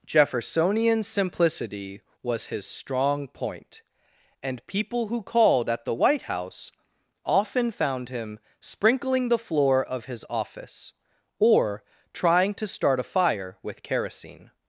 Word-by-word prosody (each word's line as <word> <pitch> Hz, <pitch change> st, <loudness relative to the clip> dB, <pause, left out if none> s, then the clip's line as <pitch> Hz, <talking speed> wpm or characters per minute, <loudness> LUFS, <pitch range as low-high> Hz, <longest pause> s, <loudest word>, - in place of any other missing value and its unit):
Jeffersonian 185 Hz, -, +3 dB
simplicity 170 Hz, -, 0 dB, 0.2 s
was 120 Hz, -2 st, -1 dB
his 100 Hz, -, -4 dB
strong 140 Hz, +2 st, 0 dB
point, -, -, -9 dB, 0.6 s
and 130 Hz, -2 st, -6 dB
people 225 Hz, +3 st, -2 dB
who 235 Hz, +2 st, -3 dB
called 220 Hz, -, +4 dB
at 115 Hz, 0 st, -2 dB
the -, -, -2 dB
White 285 Hz, -, +3 dB
House 90 Hz, +1 st, -6 dB, 0.5 s
often 235 Hz, +4 st, +2 dB
found 130 Hz, -, -2 dB
him 110 Hz, -4 st, -7 dB, 0.2 s
sprinkling 255 Hz, +3 st, +2 dB
the 235 Hz, -1 st, +3 dB
floor 140 Hz, -10 st, +2 dB
of 125 Hz, -3 st, -6 dB
his 125 Hz, -3 st, -6 dB
office, -, -, -5 dB, 0.4 s
or 105 Hz, 0 st, +4 dB, 0.3 s
trying 180 Hz, +4 st, +3 dB
to 215 Hz, -, -4 dB
start 135 Hz, -8 st, +3 dB
a 125 Hz, -, -1 dB
fire 100 Hz, -, 0 dB
with -, -, -9 dB
kerosene. -, -, -5 dB
150 Hz, 125 wpm, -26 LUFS, -, 0.6 s, called